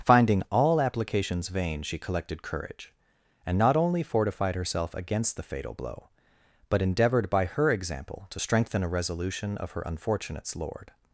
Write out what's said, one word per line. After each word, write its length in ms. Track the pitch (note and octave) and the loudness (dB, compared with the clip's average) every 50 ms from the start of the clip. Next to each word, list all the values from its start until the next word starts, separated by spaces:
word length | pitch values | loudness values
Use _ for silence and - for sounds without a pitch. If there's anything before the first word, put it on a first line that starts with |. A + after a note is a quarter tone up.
| - | 8
Finding 400 | - B2 B2 A#2+ A2 G#2 F#2+ - _ | 8 8 8 8 6 4 2 2 _
all 300 | - A2 C#3 D#3+ E3 D#3 | 2 4 4 4 4 4
applications 680 | C#3 B2+ - A#2 A2 - - G2+ G2 - F#2 F2 E2 - | 2 0 0 -2 -4 0 0 -2 0 0 -4 -4 -4 -4
vain, 340 | F#2 F#2+ F2+ E2 D#2 D2 D2 | -4 -2 -2 -2 -4 -4 -6
she 140 | - - | -8 -8
collected 440 | D#2+ - - F2+ E2+ - - E2+ D#2 | -8 -6 -4 -4 -4 -4 -6 -10 -10
courage, 520 | - - - D2 - - - - - - _ _ _ _ _ _ _ _ _ _ _ | -8 -8 -6 -6 -6 -8 -12 -16 -16 -20 _ _ _ _ _ _ _ _ _ _ _
and 120 | F2+ F2+ | -2 2
not 200 | F#2+ A2 B2 C#3 | 4 4 4 4
only 260 | D#3 E3+ F3 F3 F3 D#3+ | 4 2 2 0 -2 -4
fortified 520 | - - A2 G#2+ G2+ - - G2 F#2+ F2 | 0 0 2 2 0 0 -2 -2 -2 -2
herself 400 | F2+ F2+ - - F2+ E2+ E2 - | -2 -4 -4 -2 -4 -4 -4 -6
against 400 | - F2+ - G#2 G#2+ A#2 - - | -10 -6 -2 -2 -2 -2 -2 -6
the 80 | - - | -8 -10
fatal 300 | - - C2+ C2+ A#1 A1+ | -8 -8 -8 -8 -8 -8
blow, 360 | - B1+ A#1+ - - - _ _ _ _ _ _ _ _ _ _ _ _ _ | -8 -8 -8 -10 -12 -16 _ _ _ _ _ _ _ _ _ _ _ _ _
but 120 | G#2 G2 | 0 2
endeavored 480 | F#2+ F#2+ F2+ G#2 A#2 A#2+ B2 B2 G2+ F2+ | 2 2 4 4 4 4 4 2 2 2
by 160 | - G2 F#2 | 2 2 2
her 240 | F2 - - D3+ D#3 | 0 0 2 2 2
example 580 | B2 G2 E2+ E2+ D#2+ C2+ C2 - - - G2 - | 2 0 -2 -6 -8 -8 -8 -10 -12 -14 -12 -12
to 100 | - | -8
strengthen 460 | - - - A#2 A2+ A#2 - - G2 F#2 | -8 -2 2 2 2 2 2 0 -2 0
a 40 | |
resolution 720 | E2+ F2 F2 F2 - E2+ E2+ F2 F#2+ - - - G2+ G2+ | 0 0 -2 -2 -2 -4 -4 -4 -4 -4 -4 -6 -6 -6
of 140 | - - - | -6 -8 -6
her 100 | - - | -6 -8
unfortunates 760 | - D#2+ E2 D#2+ - A2+ G#2+ G2+ - - E2 - - - - | -6 -6 -8 -6 -2 -2 -2 -2 -2 -8 -10 -10 -8 -10 -8
lord. 360 | E2+ D#2+ D2+ - - - - _ _ _ _ | -6 -6 -6 -8 -10 -16 -18 _ _ _ _